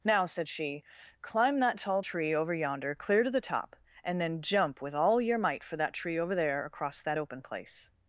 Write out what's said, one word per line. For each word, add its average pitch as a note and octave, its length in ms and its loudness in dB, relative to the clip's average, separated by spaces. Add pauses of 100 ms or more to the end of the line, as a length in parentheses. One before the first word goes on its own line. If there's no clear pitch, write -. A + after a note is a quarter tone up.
"'Now,' G#3 220 4
said E3 220 -2
she, D3 360 -6 (380)
'climb C4 380 2
that B3 180 2
tall G3 240 0
tree E3 340 0
over D#3+ 220 0
yonder C#3 400 -2
clear G#3+ 300 4
to C4 60 0
the B3+ 100 2
top - 340 -4 (300)
and F3+ 160 -2
then E3 200 -2
jump E3 400 2
with C#3+ 140 -6
all F#3+ 260 4
your A#3 160 2
might E3+ 240 0
for - 140 -8
that D#3 180 -2
tree E3+ 240 -4
over F3 200 0
there C#3+ 280 0
across C#3+ 380 -6
that D3+ 160 -2
open C#3+ 260 -4
place.' - 500 -8 (180)